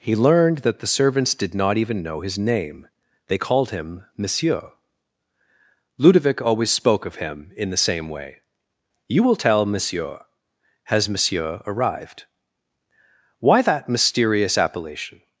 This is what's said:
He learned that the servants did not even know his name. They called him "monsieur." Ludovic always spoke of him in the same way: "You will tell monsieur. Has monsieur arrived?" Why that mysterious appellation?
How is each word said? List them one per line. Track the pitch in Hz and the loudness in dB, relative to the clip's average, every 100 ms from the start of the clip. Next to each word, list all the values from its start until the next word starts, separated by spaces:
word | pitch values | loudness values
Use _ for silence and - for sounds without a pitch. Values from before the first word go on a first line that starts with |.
He | - | 0
learned | 107 131 170 165 156 | 2 4 4 4 2
that | 120 - | -2 -4
the | - | -6
servants | - 139 131 127 | 0 2 2 -2
did | - 95 | -2 -4
not | 98 98 107 | 0 0 0
even | 110 107 | -2 -4
know | 80 78 | -6 -8
his | 95 | -6
name. | 98 107 113 76 73 - _ _ _ _ | -4 -2 -2 -4 -12 -20 _ _ _ _
They | 95 | -6
called | - 127 127 | 0 0 0
him | 92 80 90 - - | -6 -8 -12 -16 -8
"monsieur." | 98 - 160 95 - _ _ _ _ _ _ _ _ _ _ _ _ - | -6 -2 -2 -2 -6 _ _ _ _ _ _ _ _ _ _ _ _ 6
Ludovic | 147 185 139 131 | 6 8 2 0
always | 117 110 113 | 0 0 0
spoke | - 123 107 | 2 2 2
of | 95 - | -2 -10
him | 80 76 78 | -10 -10 -16
in | - 98 | -8 -4
the | 90 | -2
same | - 85 80 | -2 -2 -6
way: | 76 69 - _ _ _ _ _ _ _ | -10 -12 -18 _ _ _ _ _ _ _
"You | 156 | 0
will | 247 | 2
tell | 208 127 107 | 2 2 2
monsieur. | 101 101 - 87 76 73 - _ _ _ _ _ | 2 -2 -4 -6 -8 -12 -20 _ _ _ _ _
Has | - 107 104 | -2 -2 0
monsieur | 98 - 90 80 82 - | -2 -2 -2 -4 -8 -8
arrived?" | 101 120 78 78 - - _ _ _ _ _ _ _ _ _ _ _ | -4 -4 -4 -14 -20 -20 _ _ _ _ _ _ _ _ _ _ _
Why | 123 220 | 4 4
that | 233 147 - | 4 -2 -2
mysterious | 120 - - 113 104 98 - | 0 0 2 2 2 0 0
appellation? | 90 - 78 76 - - _ _ | 0 -2 -10 -12 -14 -16 _ _